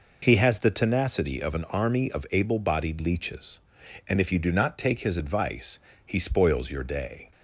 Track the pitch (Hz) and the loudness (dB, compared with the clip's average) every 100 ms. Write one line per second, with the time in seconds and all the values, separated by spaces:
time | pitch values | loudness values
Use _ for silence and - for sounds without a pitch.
0 | _ _ - 107 123 110 110 - 113 127 | _ _ 4 6 6 4 0 2 0 2
1 | 135 - 69 65 73 80 80 95 117 123 | 0 -2 -2 -4 -4 -6 -4 -2 0 0
2 | 131 - - 95 104 110 98 80 80 80 | -2 -6 -2 0 2 0 0 0 -2 -4
3 | 80 87 - - - - _ _ - - | -2 -2 -4 -10 -14 -16 _ _ -20 -20
4 | - 98 90 92 85 90 139 - 127 123 | -2 0 2 0 0 0 0 -2 -2 -2
5 | 110 85 76 101 95 62 - - _ - | -2 -4 -2 -4 -4 -4 -6 -6 _ -20
6 | - 98 - 98 87 67 62 67 65 71 | -6 0 4 6 6 4 -2 -8 -6 -6
7 | 62 - - _ | -8 -12 -20 _